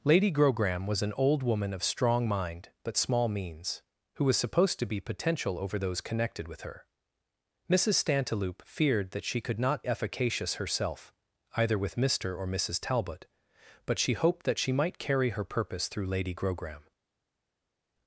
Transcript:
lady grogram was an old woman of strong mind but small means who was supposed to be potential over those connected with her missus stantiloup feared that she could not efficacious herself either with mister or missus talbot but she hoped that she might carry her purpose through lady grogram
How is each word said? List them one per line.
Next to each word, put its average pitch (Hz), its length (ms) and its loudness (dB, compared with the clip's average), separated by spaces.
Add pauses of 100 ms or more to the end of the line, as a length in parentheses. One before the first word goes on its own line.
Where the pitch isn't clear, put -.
lady 185 280 6
grogram 110 560 2
was 104 160 0
an 104 100 0
old 135 300 2
woman 104 320 2
of 92 80 -6
strong 120 440 2
mind 92 440 -2 (140)
but 113 120 -4
small 120 320 2
means 87 540 -4 (320)
who 147 100 -2
was 131 140 4
supposed - 420 2
to 120 60 0
be 101 160 -4
potential 104 580 -2
over 98 180 -2
those 92 220 0
connected 113 480 -4
with 78 140 -10
her - 240 -12 (800)
missus 185 340 2
stantiloup 110 600 0
feared 113 480 0
that - 140 -6
she - 160 -2
could 107 180 -2
not 131 260 0
efficacious 117 680 -2
herself - 580 -4 (420)
either 110 220 4
with 98 200 -2
mister 120 380 0
or 92 120 -4
missus 92 320 -2
talbot 107 480 -4 (580)
but 117 140 0
she 123 140 0
hoped 165 300 0
that 120 140 0
she - 140 -2
might 143 260 0
carry 131 320 0
her 104 140 -4
purpose - 440 -4
through 98 200 -4
lady 92 260 0
grogram 85 520 -4 (1200)